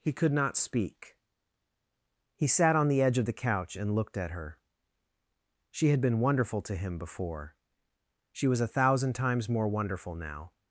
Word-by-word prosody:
He 155 - -1
could 155 +2 +1
not 140 -3 +1
speak. - - -3 1.2
He 150 - 0
sat 160 +4 +5
on 150 -1 +4
the 140 -2 +3
edge 130 -1 +3
of 120 - +1
the 115 - -1
couch 100 -8 -3
and 105 +2 -3
looked 110 -1 -2
at 90 -3 -4
her. 80 -2 -11 1.1
She 155 - +2
had 145 -3 +3
been 120 -4 +2
wonderful 125 -5 +1
to 100 - -6
him 90 -1 -6
before. 80 -3 -9 0.8
She 140 - -1
was 125 -2 +2
a 120 - +1
thousand 130 +2 +3
times 125 -2 -1
more 115 -2 0
wonderful 100 -4 -4
now. 80 +1 -11
115 Hz, 175 wpm, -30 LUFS, 90-130 Hz, 1.2 s, sat